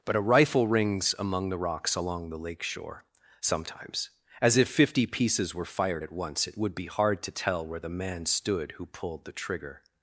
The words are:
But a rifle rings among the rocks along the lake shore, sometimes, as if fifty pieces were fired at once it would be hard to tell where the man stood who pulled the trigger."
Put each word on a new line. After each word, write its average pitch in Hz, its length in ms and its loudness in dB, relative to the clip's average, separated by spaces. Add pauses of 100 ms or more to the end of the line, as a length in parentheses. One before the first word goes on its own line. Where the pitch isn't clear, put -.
But 104 100 0
a 107 60 4
rifle 123 460 6
rings 104 520 2
among 95 300 -2
the 92 100 -2
rocks 85 360 -2
along 87 340 -4
the 80 100 -8
lake 85 240 -8
shore, - 420 -8 (340)
sometimes, - 680 -4 (320)
as 120 160 6
if 127 100 6
fifty 135 380 4
pieces 110 480 0
were 87 120 -4
fired 90 380 -2
at 78 120 -10
once 82 340 -2
it - 100 -12
would 104 180 -2
be 90 120 -6
hard 104 360 2
to 95 100 -8
tell 87 340 -2
where 82 140 -6
the 82 80 -8
man 90 360 -4
stood 82 480 0
who 87 140 -10
pulled 82 380 -8
the - 80 -12
trigger." 76 500 -8 (200)